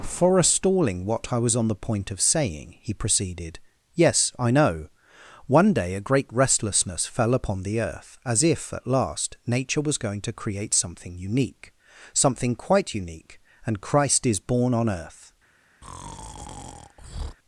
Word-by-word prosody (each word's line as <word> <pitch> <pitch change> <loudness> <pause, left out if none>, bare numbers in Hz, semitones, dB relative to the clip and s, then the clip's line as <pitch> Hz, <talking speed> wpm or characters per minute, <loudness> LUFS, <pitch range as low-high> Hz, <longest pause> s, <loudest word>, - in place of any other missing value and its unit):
Forestalling 180 - +3
what 115 +2 -5
I 125 - -1
was 120 0 +2
on 115 -2 0
the 110 - -2
point 105 +1 -6
of 100 - -10
saying, 75 -6 +1
he - - -7
proceeded, 90 -5 -2 0.3
'Yes, - - +4
I 120 -1 0
know... 120 - +2 0.6
one 170 +10 +5
day 90 - -3
a 100 - -6
great 135 +5 +1
restlessness 105 -8 +2
fell 120 +1 0
upon 105 -6 -5
the 100 +4 -4
earth, 110 - -8
as 120 -4 +3
if, 160 -2 0
at - - -11
last, 125 -3 -2
Nature 130 +5 -1
was 150 -2 -1
going 100 0 -6
to 115 +4 -7
create 105 -1 -7
something 90 -1 -1
unique, 110 +6 -4 0.4
something 125 -3 +2
quite 190 - 0
unique, 85 -6 -12 0.2
and 110 -4 -5
Christ 145 -3 +3
is 115 -7 +1
born 125 +3 -1
on 115 -1 0
earth. 85 -7 -10
115 Hz, 150 wpm, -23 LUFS, 95-130 Hz, 0.6 s, one